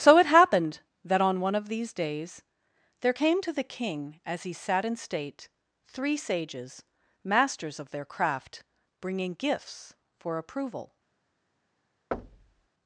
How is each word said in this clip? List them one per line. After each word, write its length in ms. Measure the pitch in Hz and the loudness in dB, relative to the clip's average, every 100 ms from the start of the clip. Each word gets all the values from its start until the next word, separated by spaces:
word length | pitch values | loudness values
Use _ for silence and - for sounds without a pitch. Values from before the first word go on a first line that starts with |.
So 120 | - 320 | 10 10
it 80 | |
happened 560 | 320 320 359 185 160 - _ _ | 8 6 6 4 0 -6 _ _
that 160 | 170 190 | -2 2
on 200 | 190 185 | 2 2
one 120 | 185 | 0
of 160 | 208 208 | -2 -4
these 240 | 220 233 | -6 -6
days 480 | - 156 151 170 - _ _ _ _ _ _ | -4 -4 -4 -8 -14 _ _ _ _ _ _
there 120 | 247 | -2
came 300 | 247 302 359 | 2 2 2
to 100 | 359 | 0
the 160 | 294 254 | -6 -6
King 540 | - 233 147 143 156 | -6 -4 -4 -8 -10
as 200 | - 170 | -8 -6
he 80 | 185 | -6
sat 320 | 165 - 185 | -8 -2 0
in 100 | 220 | 0
state 540 | 233 - 160 143 - - _ _ _ _ | -6 -6 -6 -6 -12 -20 _ _ _ _
three 300 | - 285 294 | -6 -4 -4
sages, 680 | - 180 160 131 127 - _ _ _ _ | -2 -4 -4 -10 -12 -16 _ _ _ _
masters 560 | 190 214 269 - 156 139 | 0 2 2 -2 -10 -10
of 100 | 139 | -10
their 140 | 147 | -10
craft, 580 | 143 - 170 135 - - _ _ _ _ | -10 -2 -2 -2 -8 -20 _ _ _ _
bringing 340 | 185 190 185 | -6 -4 -4
gifts 640 | 170 285 233 - - - _ _ _ | -4 -2 -2 -6 -20 -20 _ _ _
for 220 | 175 160 | -6 -6
approval. 560 | 160 277 269 160 - _ _ _ _ _ _ _ _ _ _ _ _ - - - _ _ _ _ | -6 -8 -8 -8 -12 _ _ _ _ _ _ _ _ _ _ _ _ -8 -8 -20 _ _ _ _